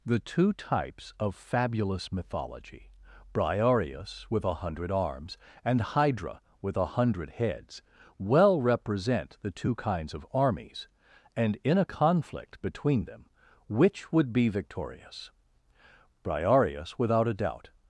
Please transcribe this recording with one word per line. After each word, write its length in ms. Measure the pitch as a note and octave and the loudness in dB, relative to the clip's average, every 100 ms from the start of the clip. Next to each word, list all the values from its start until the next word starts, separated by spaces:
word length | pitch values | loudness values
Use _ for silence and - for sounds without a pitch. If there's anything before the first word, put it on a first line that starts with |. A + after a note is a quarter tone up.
The 140 | A#2 A#2 | 0 -2
two 320 | - - G3 | 0 2 2
types 600 | G3+ - A#2 C2 - - - | 0 -2 -2 -2 -10 -18 -6
of 160 | G#2 - | -4 -4
fabulous 720 | - B2 B2 A2 G2 F#2 - | -2 0 0 0 0 -2 -4
mythology, 800 | F#2+ - D#2 B1 B1 - - - - - - - | -6 -4 -6 -6 -12 -16 -20 -20 -20 -20 -20 -6
Briareus 920 | A2 D#2+ F#2+ A#2 B2 D#2 C2+ F#2 - - | 0 0 2 4 2 0 -8 -12 -16 -4
with 160 | A2 G2 | 0 0
a 80 | |
hundred 360 | E2+ F2 D#2+ F2 | -2 -6 -4 -2
arms 460 | G2 E2+ C2+ D#2+ - - - | 0 -2 -6 -14 -16 -20 -6
and 200 | A#2+ B2 | 0 0
Hydra 580 | G2+ C#3+ D3 A#2+ D2+ G#1 _ _ | 2 2 2 0 -6 -12 _ _
with 160 | G2 F#2+ | -4 -2
a 180 | F2 - | -2 2
hundred 360 | B2 F#2 D#2 | 2 0 -6
heads, 500 | - A#2 B1 - - _ _ - - | -4 -4 -4 -12 -20 _ _ -20 -10
well 440 | G2 C#3+ G3+ F3 | 2 6 6 6
represent 760 | A#2+ A#2 - G2+ F#2+ A#2 C2+ - | 2 2 0 -2 0 -2 -2 -8
the 100 | G#2 | -8
two 240 | - G#2+ A#2+ | -4 -4 -2
kinds 380 | A2 F2+ D#2 | -2 -2 -4
of 120 | D#2 - | -10 -6
armies; 540 | B2+ C3+ A#2 G#2 - - _ _ - _ - | 0 2 0 -8 -16 -18 _ _ -20 _ -2
and 220 | A2+ G#2 C3 | 0 0 0
in 120 | F#3 | 2
a 60 | |
conflict 800 | F3 - D3+ F3 - B1+ - - | 0 2 2 2 -2 -12 -14 -8
between 440 | G2 - D3 C3 | -8 -2 0 2
them, 260 | F#2 A2+ - _ _ _ - | -2 -12 -20 _ _ _ -6
which 420 | G#2+ G3 - - | 2 2 2 0
would 220 | D#3+ C3 | 2 2
be 160 | A#2 A#2 | 2 2
victorious? 800 | G2 F2 - C2+ - - - - _ _ _ _ _ - - _ _ | 0 -6 -8 -8 -10 -18 -18 -18 _ _ _ _ _ -20 -20 _ _
Briareus 760 | - D#2 F2 C3+ F#2+ C#2+ E2+ - | -4 -2 4 4 4 -2 -10 -2
without 280 | A2+ A2+ A2+ | 2 4 2
a 80 | |
doubt 360 | G2+ F#2+ A1+ - _ | 0 -4 -4 -16 _